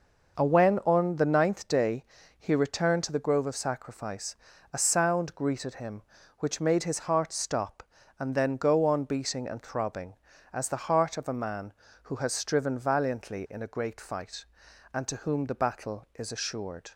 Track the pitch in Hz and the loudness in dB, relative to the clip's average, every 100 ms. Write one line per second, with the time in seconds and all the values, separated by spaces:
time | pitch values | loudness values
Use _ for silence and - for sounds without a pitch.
0 | _ _ _ - 143 170 185 202 170 170 | _ _ _ -2 4 8 6 6 4 4
1 | 180 160 151 151 170 202 - 139 113 117 | 2 2 4 4 4 0 0 2 2 0
2 | _ - - _ - 147 139 - 170 170 | _ -20 -20 _ 0 2 2 2 2 2
3 | 165 147 151 143 139 131 139 123 - - | 0 -2 2 2 0 -4 -4 -4 -10 -10
4 | 110 98 - - - - _ - - 175 | -10 -8 -10 -12 -20 -20 _ -2 2 4
5 | 170 175 165 - 143 131 135 - 117 104 | 4 2 -2 -2 -2 -2 -6 -8 -10 -10
6 | _ - - _ 151 - 160 170 170 156 | _ -20 -20 _ -6 0 2 2 2 -4
7 | - 160 160 - - 127 101 - - _ | 2 0 2 -6 -2 -2 -2 -8 -20 _
8 | _ _ 135 135 135 131 147 156 156 147 | _ _ -2 2 0 2 4 6 4 2
9 | 139 135 135 131 123 117 - 123 107 95 | 0 -4 -2 -6 -6 -10 -6 -4 -4 -6
10 | 92 - _ - _ 139 127 131 - 160 | -12 -14 _ -20 _ -8 -6 -6 2 2
11 | 165 - 139 123 113 101 101 _ - - | 2 -2 -6 -4 -4 -6 -10 _ -20 -20
12 | - 123 127 - - 147 135 127 135 139 | -10 -4 -2 -4 0 0 0 -2 0 0
13 | 135 120 - 101 - 110 110 - 117 - | 0 -4 -8 -10 -8 -10 -8 -4 -6 -6
14 | - 95 - - - _ - - - 131 | -10 -8 -8 -14 -16 _ -20 -20 -8 -6
15 | 135 131 - 147 135 127 123 - 107 104 | -6 -6 -2 -2 -2 0 0 -2 -8 -8
16 | - - 110 - - 117 95 87 - | -12 -12 -10 -6 -6 -6 -8 -10 -14